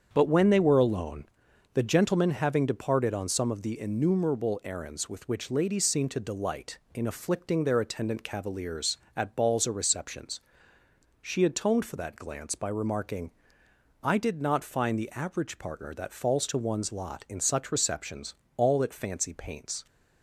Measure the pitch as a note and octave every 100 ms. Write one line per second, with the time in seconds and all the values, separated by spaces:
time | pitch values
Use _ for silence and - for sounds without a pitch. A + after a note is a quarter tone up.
0 | _ C#3+ D3 D#3+ G3 G3 D#3+ C#3 B2 G2+
1 | D#2+ D2 - _ _ _ _ - A2+ E3
2 | G3+ F3+ F3 C#3 D3 D3 C3 A#2+ - C3+
3 | A#2+ G#2 F#2 - A#2+ G#2+ A2 A2+ G#2+ G#2+
4 | D#3+ F#3+ E3 B2+ A#2 G2+ F#2 F2+ D2+ D2+
5 | - G2 - A2+ - C3 F3+ G3+ - D3+
6 | C3+ C3 G#2+ G2 G2 D2 - - _ -
7 | A#2 - - F3 - E3 C#3+ A#2+ G#2+ -
8 | A2 A2 - G#2 G2 F#2+ F2 E2 - -
9 | _ - G#2 - A#2 A#2 B2 G2+ - F2+
10 | - - - - _ _ - _ _ _
11 | _ _ - - F3+ - G#3 A#3 - -
12 | D#2+ - E2 C#2+ - - G2+ G#2 G#2+ G#2+
13 | G2+ F#2+ E2 _ _ _ _ _ _ _
14 | C3+ G3+ A#3 E3 D3 D3 - C3+ A#2+ A2
15 | A2+ A#2+ E3+ - D3 - E2+ D#2 D2+ D#2
16 | F#2 - B2 C#3 - C3 A2+ G#2+ G#2 G2
17 | F2+ C2+ - G2+ - C3+ - D3+ - D#2+
18 | - C#2+ C#2+ - _ - B2 C#3 B2+ -
19 | G#2 F2 - E2+ - D2+ - - - _
20 | _ _